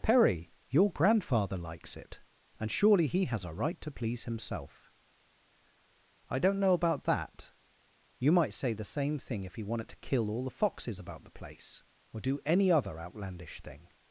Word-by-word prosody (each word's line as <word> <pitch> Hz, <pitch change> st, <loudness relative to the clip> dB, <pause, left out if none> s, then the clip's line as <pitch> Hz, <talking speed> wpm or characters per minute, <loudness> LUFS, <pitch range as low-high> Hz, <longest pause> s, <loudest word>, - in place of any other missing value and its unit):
"Perry, 155 Hz, -, +4 dB, 0.2 s
your 190 Hz, +9 st, +4 dB
grandfather 145 Hz, -, +2 dB
likes 85 Hz, -2 st, -3 dB
it; -, -, -14 dB, 0.4 s
and 110 Hz, -1 st, -3 dB
surely 200 Hz, -, +6 dB
he 185 Hz, +6 st, +1 dB
has 110 Hz, -7 st, -3 dB
a 85 Hz, -, -8 dB
right 145 Hz, -, -2 dB
to 155 Hz, -, -5 dB
please 120 Hz, -2 st, -3 dB
himself." 110 Hz, -, -5 dB, 1.4 s
"I 130 Hz, -, -2 dB
don't 195 Hz, +6 st, +3 dB
know 190 Hz, -2 st, +5 dB
about 170 Hz, -4 st, +1 dB
that. -, -, -2 dB, 0.7 s
You 140 Hz, +5 st, +3 dB
might 175 Hz, -2 st, +4 dB
say 125 Hz, -4 st, +2 dB
the 110 Hz, -1 st, -2 dB
same 145 Hz, +1 st, -1 dB
thing 110 Hz, -7 st, -6 dB
if 95 Hz, -, -10 dB
he 110 Hz, -, -6 dB
wanted 115 Hz, +2 st, -4 dB
to -, -, -5 dB
kill 115 Hz, -6 st, +1 dB
all 115 Hz, +4 st, -3 dB
the 130 Hz, -, -7 dB
foxes 145 Hz, -, +1 dB
about 90 Hz, -, -11 dB
the -, -, -21 dB
place, -, -, -8 dB, 0.3 s
or 110 Hz, -, -7 dB
do 135 Hz, +4 st, -1 dB
any 185 Hz, +5 st, +4 dB
other 135 Hz, -, +2 dB
outlandish 90 Hz, -1 st, -9 dB
thing. -, -, -15 dB
125 Hz, 180 wpm, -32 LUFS, 105-170 Hz, 1.4 s, surely